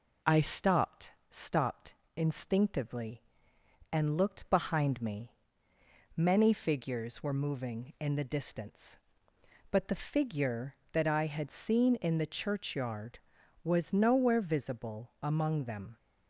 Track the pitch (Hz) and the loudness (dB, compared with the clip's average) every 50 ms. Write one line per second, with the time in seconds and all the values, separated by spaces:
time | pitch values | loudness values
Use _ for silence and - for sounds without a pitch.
0 | _ _ _ _ _ 156 156 156 151 - - - - 196 180 151 107 - - _ | _ _ _ _ _ 4 4 4 4 2 0 2 2 4 4 4 2 0 -4 _
1 | - - - _ _ _ - - - - - 165 135 120 - _ _ - - _ | -18 -18 -18 _ _ _ -8 -8 -6 0 0 0 0 0 -2 _ _ -20 -20 _
2 | _ _ _ - 160 160 - - - _ 190 190 208 202 - - 117 - - 120 | _ _ _ -2 -2 0 0 -2 -2 _ 2 2 2 2 0 -4 -4 -4 -6 -8
3 | 113 110 123 - _ _ _ _ _ _ _ _ _ _ _ _ - _ - 156 | -6 -8 -10 -14 _ _ _ _ _ _ _ _ _ _ _ _ -10 _ 0 0
4 | 151 151 151 160 190 202 - - - _ - 175 - - 170 156 147 143 131 123 | 2 2 2 0 0 0 -2 -10 -2 _ 0 0 2 0 0 2 2 0 0 0
5 | 117 110 104 104 120 - _ _ _ _ _ _ _ _ _ _ _ _ _ _ | -2 -4 -4 -6 -10 -14 _ _ _ _ _ _ _ _ _ _ _ _ _ _
6 | _ _ - - 165 180 185 214 220 220 214 - - 170 151 131 - 135 127 117 | _ _ -2 0 2 4 4 6 4 4 4 2 0 -2 -2 -2 -2 -6 -6 -4
7 | 113 120 - - - 143 139 139 143 143 143 127 127 123 113 113 127 135 - _ | -6 -8 -10 -6 -4 -2 -2 -2 -2 -2 -4 -4 -6 -6 -6 -8 -10 -12 -12 _
8 | 151 147 143 143 143 123 - 147 - - - - 202 - _ - - - - _ | -4 -2 -2 -2 -2 -2 -4 -4 -4 -4 -8 -8 -10 -10 _ -16 -18 -18 -18 _
9 | _ _ _ _ _ _ _ _ _ _ - - _ - - 196 - - 196 - | _ _ _ _ _ _ _ _ _ _ -20 -20 _ 0 0 0 0 0 -6 -6
10 | - - - 294 294 240 175 143 143 127 117 117 127 139 - _ _ _ - 160 | -6 -2 0 0 0 0 0 0 0 0 0 -2 -6 -8 -10 _ _ _ 0 0
11 | 151 156 151 156 156 156 147 151 151 139 - - - - 220 233 247 254 247 - | 2 2 2 2 0 -2 -2 -4 -6 -6 -6 -10 -2 2 4 4 6 4 4 2
12 | - 170 165 160 156 - - - - 208 208 196 - - - 143 127 117 113 104 | 2 0 2 2 0 -2 -4 -6 -2 -2 -4 -2 -4 -4 -4 -2 -2 -2 -4 -6
13 | 107 117 - - _ _ _ _ - _ _ - - 160 175 175 165 - - 196 | -8 -12 -14 -18 _ _ _ _ -20 _ _ -8 -2 2 2 2 2 2 2 4
14 | 214 233 254 269 254 247 233 233 202 160 160 143 - - 127 113 - 113 107 107 | 4 6 4 4 4 4 4 2 2 0 -2 -2 0 -4 -8 -6 -6 -8 -8 -10
15 | 117 - _ _ - 147 151 160 160 156 156 151 131 117 110 104 95 113 117 _ | -12 -14 _ _ -2 -2 0 0 2 0 0 0 -2 -4 -6 -8 -8 -12 -14 _
16 | _ _ _ _ _ | _ _ _ _ _